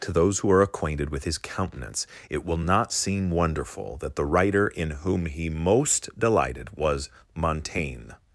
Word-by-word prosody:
To - - -5
those 90 +3 +4
who 105 - 0
are 95 0 +8
acquainted 75 -7 -3
with 70 -1 -6
his 80 -1 -2
countenance - - -5 0.2
it - - -4
will 85 0 -1
not 90 +4 +2
seem 95 -1 +1
wonderful 85 -2 -2
that - - -8
the - - 0
writer 100 +6 +4
in 80 -3 -4
whom 85 +4 -2
he 80 +1 -5
most 90 - +3
delighted 70 - +1
was 70 0 -1 0.2
Montaigne. 80 -5 -3
85 Hz, 165 wpm, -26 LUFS, 75-95 Hz, 0.2 s, are